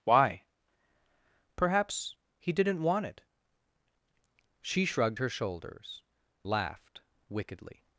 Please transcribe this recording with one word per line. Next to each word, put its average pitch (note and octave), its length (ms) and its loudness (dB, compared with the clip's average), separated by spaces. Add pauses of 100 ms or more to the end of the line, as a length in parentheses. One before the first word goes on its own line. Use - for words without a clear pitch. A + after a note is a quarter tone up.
Why?"" A2+ 420 6 (1080)
Perhaps G3 600 0 (240)
he - 120 -4
didn't F#3+ 300 0
want F3 240 2
it." - 160 -12 (1400)
She - 240 -2
shrugged A2+ 360 0
her B2+ 100 -4
shoulders - 760 -8 (440)
laughed G2 540 -4 (280)
wickedly. - 540 -10 (160)